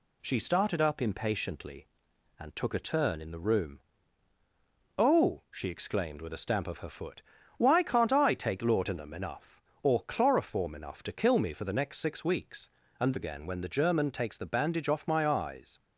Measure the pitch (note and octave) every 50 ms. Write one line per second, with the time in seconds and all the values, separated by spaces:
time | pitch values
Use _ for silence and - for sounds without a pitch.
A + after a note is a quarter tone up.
0 | _ _ _ _ - - C3+ A#2 - - F3 F#3 G#3 G#3 - D3+ D#3 D3+ D3+ -
1 | B2+ A2 F#2 - A#2 A2 A2 - - G2+ D#2+ - - D2 C#2+ C#2+ - _ _ _
2 | _ _ _ _ _ _ _ _ D#2 D#2 - - - A2+ - F#2+ - - - D#3+
3 | D3+ A2 E2 D#2 D#2+ D#2+ E2 E2 F2 G#2+ A2+ G#2 E2+ D2 C#2 - _ _ _ _
4 | _ _ _ _ _ _ _ _ _ _ _ _ _ _ _ _ _ _ _ -
5 | G#3+ C4+ D#4+ E4+ C4+ C#3+ D#2+ C#2+ _ _ - - - F#2 E2+ - - - - G2+
6 | F2 D#2+ D2 D2 D#2+ D#2+ D#2+ - - - A2+ G2+ F2+ F2+ E2 - - F2 - -
7 | F2+ D2+ - - _ _ - _ _ _ _ _ A3+ B3+ D#4 F4+ F4 - - A#3+
8 | A#3 G#3+ C4 C#4+ D4 A3+ C3+ - - A#2+ G2 F#2+ A2+ A#2 A#2 G2 F2+ G#2 F#2 D#2
9 | D2+ D2+ D2+ F2 G2 F2 C#2 - - - - _ _ _ _ _ - C#3+ B2 A2+
10 | - - - - A#3 C#4+ C4+ G#3 - - - G2+ F2+ D#2 D2+ D2+ D#2 C#2+ - -
11 | - - - - - A#3+ C4 G3+ - E2 D2 - G#2 F#2 F#2+ B2 C#3+ - - -
12 | - D#3 - - - E3 F#3 C#3+ - _ - - - - _ _ _ _ _ _
13 | B2 C3+ B2+ - - D#2+ D2 C#2+ D2 E2 F#2 F2+ F2+ F2 - C#3 D3+ F3 F3 D#3
14 | D3 C#3+ - - B2 G#2+ - - G#2 E2+ - A#2+ C#3 E3 D#3+ E3 D3 - D3+ D3+
15 | - - D#3 D#3+ D#3 D3+ C#3+ A2 D#2+ C#2+ C2+ C2 - - - - _ _ _